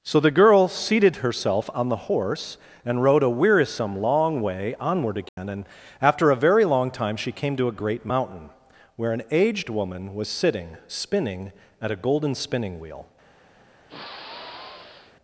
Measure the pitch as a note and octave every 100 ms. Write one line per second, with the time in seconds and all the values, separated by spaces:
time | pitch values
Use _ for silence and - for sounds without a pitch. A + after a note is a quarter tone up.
0 | - D3+ D3+ C#3+ G#3+ G3+ F#3 - - A3
1 | G3 - B2 A2+ A2+ G2 - B2+ B2 A2
2 | - F3 G2 D3+ - - - - A#2+ B2
3 | C3+ D3 C3 A#2+ G3 G3 C3+ - G#2+ G2
4 | A2 D3 D#3+ D3 G#2 F#2+ G2+ - C3+ F#3
5 | A#2 G2+ F#2 - F#2+ G2 F#2+ - - -
6 | C#3 D3 D#3+ B2+ D3 G#3+ G3 C3+ B2+ -
7 | G#2+ A2 B2+ - C#3+ C3+ B2 G2+ G#2+ A2+
8 | A#2 B2+ A#2 F2+ D#2 _ _ _ _ -
9 | A#2 A#2 - D#3 G#3+ G#3 E3 G#2+ F#2+ F#2
10 | G2 G2+ G#2+ - F3 G#2+ E2+ E2 - -
11 | - G3+ B2+ F#2 F#2+ - _ _ A2 G2+
12 | B2 D3+ D3+ B2+ - B2+ G#2 E2+ D#2+ C#2+
13 | - _ _ _ _ _ _ _ _ -
14 | - - - - - - - - - -
15 | - _